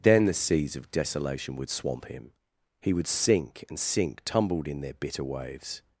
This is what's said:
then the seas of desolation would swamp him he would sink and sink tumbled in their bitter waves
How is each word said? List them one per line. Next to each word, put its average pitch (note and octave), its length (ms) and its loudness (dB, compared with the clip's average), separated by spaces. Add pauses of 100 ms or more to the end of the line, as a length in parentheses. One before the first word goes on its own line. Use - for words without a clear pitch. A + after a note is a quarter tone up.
then A2 240 8
the F#2+ 80 2
seas D2+ 420 0
of C2 160 -12
desolation C#2+ 640 -4
would C2 140 -6
swamp B1+ 360 -4
him A#1+ 260 -14 (500)
he G2+ 120 2
would E2+ 140 0
sink - 640 2
and D#2 100 -8
sink - 460 -2
tumbled F2 420 0
in C#2+ 140 -6
their C2+ 140 -8
bitter C#2+ 280 -6
waves C2+ 600 -8 (160)